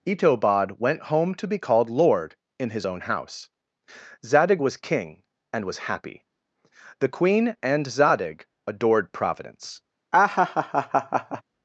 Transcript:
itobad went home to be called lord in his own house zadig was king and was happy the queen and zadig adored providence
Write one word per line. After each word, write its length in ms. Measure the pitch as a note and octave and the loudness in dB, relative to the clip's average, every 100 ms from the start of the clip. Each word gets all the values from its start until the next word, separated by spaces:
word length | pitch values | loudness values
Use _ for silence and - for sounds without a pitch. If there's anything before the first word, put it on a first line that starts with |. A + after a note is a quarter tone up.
itobad 760 | - G3+ F3 A#2+ G#2+ G2+ F#2+ G2+ | -6 2 2 4 2 2 0 -2
went 320 | B2 D#3+ - | -2 -2 -2
home 240 | D#3 E3+ | -2 -2
to 100 | F#3+ | -4
be 140 | F#3+ G3 | -6 -6
called 280 | - A2+ A#2 | 2 2 2
lord 480 | A#2+ E3 G2+ D#2+ _ _ _ | 2 2 2 -2 _ _ _
in 140 | B2 | -8
his 160 | A2 | -6
own 160 | F#2+ F2+ | -6 -8
house 480 | - G2+ C2+ - - _ _ _ _ - - - | -6 -6 -6 -16 -20 _ _ _ _ -20 -20 -20
zadig 380 | A2+ D3 F3 G3 | 2 4 4 2
was 160 | C3+ - | 0 -4
king 460 | - C3 E2 - _ _ _ | -4 -4 -4 -16 _ _ _
and 100 | A#2 | -6
was 240 | F#2+ - - | -6 -8 -8
happy 380 | F#2 - - _ _ _ _ _ _ - _ | -8 -10 -18 _ _ _ _ _ _ -20 _
the 100 | C3+ | -4
queen 480 | - F3+ G#3 A#3 - | 0 2 2 0 -2
and 240 | B2+ D3 C#3 | -2 -2 -2
zadig 580 | A#2+ D3 C3+ F2 D#2 - _ - | 2 4 4 -2 -10 -20 _ -12
adored 460 | G#2 A#2 A2 F#2 | -2 2 2 0
providence 680 | - F#2 E2 - _ - - _ _ _ E3+ G3 - F3 - - C#3+ - C3+ - - - C#3 _ _ | -4 -4 -4 -10 _ -18 -18 _ _ _ 4 4 2 0 0 -2 -4 0 -2 -2 -6 -6 -14 _ _